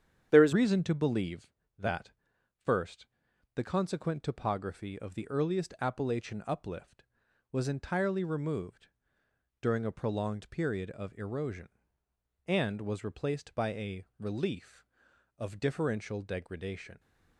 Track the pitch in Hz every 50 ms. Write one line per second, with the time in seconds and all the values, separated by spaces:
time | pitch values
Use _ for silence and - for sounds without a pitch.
0 | _ _ _ _ _ _ - 151 156 147 143 214 254 214 196 190 170 - 160 147
1 | 151 143 120 110 95 82 85 85 - _ _ _ _ _ _ - 98 110 87 -
2 | - - _ _ _ _ _ _ _ _ _ _ _ - 120 95 85 - - -
3 | - _ _ _ _ _ _ _ _ _ _ - 120 - - 190 190 - - 156
4 | - 170 160 147 - - 131 - - 113 101 95 95 95 90 - 104 101 95 -
5 | - 98 92 113 110 - 135 143 151 165 185 190 170 - - - 123 127 127 -
6 | 139 127 117 120 - - 113 104 101 - 147 - - 107 85 - - _ _ -
7 | - _ _ _ _ _ _ _ _ _ - 131 127 139 139 135 - - 175 180
8 | 196 196 190 190 185 160 156 147 143 160 151 113 90 92 - _ - _ _ _
9 | _ _ _ _ _ _ _ _ _ _ _ _ - 120 113 113 113 110 - -
10 | - 113 104 107 104 107 104 104 - _ - - 165 143 110 95 92 92 - -
11 | 101 95 - - 104 101 117 139 151 135 95 90 80 - _ _ _ _ _ _
12 | _ _ _ _ _ _ _ _ _ - 180 196 139 104 101 104 107 101 104 101
13 | - 104 - - - 143 147 143 - - _ - 113 110 104 107 104 101 95 92
14 | 95 _ _ - 107 104 104 113 160 196 113 85 - - - - _ _ _ _
15 | _ _ _ _ _ _ _ - 113 101 104 101 - 143 - - 160 139 110 107
16 | - - 107 104 101 - 98 90 87 - 92 82 90 98 95 90 - - 85 -
17 | _ _ _ _ _ _ _